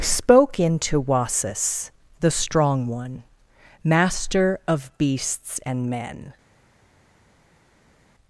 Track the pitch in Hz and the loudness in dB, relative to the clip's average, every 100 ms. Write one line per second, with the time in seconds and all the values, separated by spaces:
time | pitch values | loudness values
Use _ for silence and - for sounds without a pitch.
0 | - - - 247 285 - 170 160 - 151 | -2 0 6 6 6 0 0 0 0 -2
1 | 131 131 117 - 101 101 - - - _ | 2 0 0 -4 -4 -4 -4 -4 -10 _
2 | _ _ 165 - - 160 147 135 120 120 | _ _ 0 0 0 2 2 2 -2 -6
3 | 127 131 - _ _ _ - - 160 160 | -10 -14 -18 _ _ _ -20 -6 2 2
4 | 180 - - 190 185 190 - 160 131 _ | 2 -2 -2 2 2 0 -2 -2 -4 _
5 | 147 131 - - - - 131 127 123 123 | -2 0 -4 -8 -8 -10 -6 -4 -4 -6
6 | 117 - - - _ _ _ _ _ _ | -8 -14 -18 -20 _ _ _ _ _ _
7 | _ _ _ _ _ _ _ _ _ _ | _ _ _ _ _ _ _ _ _ _
8 | _ _ | _ _